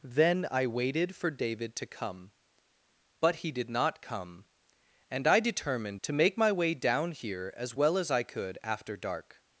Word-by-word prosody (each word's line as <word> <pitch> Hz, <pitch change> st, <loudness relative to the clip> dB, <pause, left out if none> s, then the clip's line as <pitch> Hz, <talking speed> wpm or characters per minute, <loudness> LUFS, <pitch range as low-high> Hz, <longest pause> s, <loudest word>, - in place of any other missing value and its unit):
Then 155 Hz, +8 st, +4 dB
I 130 Hz, 0 st, +2 dB
waited 135 Hz, +10 st, 0 dB
for 175 Hz, -, -1 dB
David 115 Hz, -5 st, -4 dB
to -, -, -4 dB
come, 95 Hz, -1 st, -9 dB, 0.9 s
but 165 Hz, +1 st, +4 dB
he 165 Hz, 0 st, -4 dB
did 125 Hz, -3 st, -4 dB
not 120 Hz, +1 st, +1 dB
come, 95 Hz, -5 st, -9 dB, 0.7 s
and 130 Hz, +1 st, -1 dB
I -, -, +9 dB
determined 130 Hz, -, -2 dB
to -, -, -3 dB
make 160 Hz, +6 st, +5 dB
my 220 Hz, -2 st, +5 dB
way 170 Hz, -4 st, +2 dB
down 165 Hz, +4 st, +1 dB
here 95 Hz, -, -7 dB
as 120 Hz, -1 st, -6 dB
well 150 Hz, +8 st, +3 dB
as 175 Hz, -4 st, -2 dB
I 125 Hz, -3 st, +3 dB
could 95 Hz, -5 st, -7 dB
after 110 Hz, -1 st, -5 dB
dark. -, -, -8 dB
130 Hz, 175 wpm, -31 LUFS, 110-165 Hz, 0.9 s, I